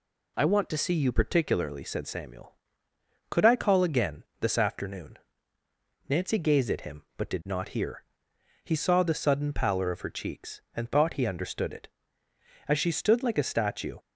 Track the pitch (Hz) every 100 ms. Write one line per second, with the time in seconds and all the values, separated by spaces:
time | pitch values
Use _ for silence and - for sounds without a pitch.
0 | _ _ _ - 151 208 180 156 - 170
1 | 135 - 107 170 156 95 76 71 - -
2 | - 90 69 58 50 _ _ _ _ _
3 | _ _ _ - 208 247 - 190 180 135
4 | 90 73 - _ 110 - 104 - 98 98
5 | 76 - _ _ _ _ _ _ _ _
6 | - 143 185 214 156 147 120 80 - 73
7 | _ - 104 90 95 92 92 120 80 -
8 | _ _ _ _ _ _ - 156 - 180
9 | 170 156 151 143 147 143 113 95 90 87
10 | 82 - 95 76 - - _ - 117 147
11 | 160 - 113 87 90 - 85 - - _
12 | _ _ _ _ _ - - 147 175 -
13 | - 233 254 180 131 - 107 - 71 67
14 | _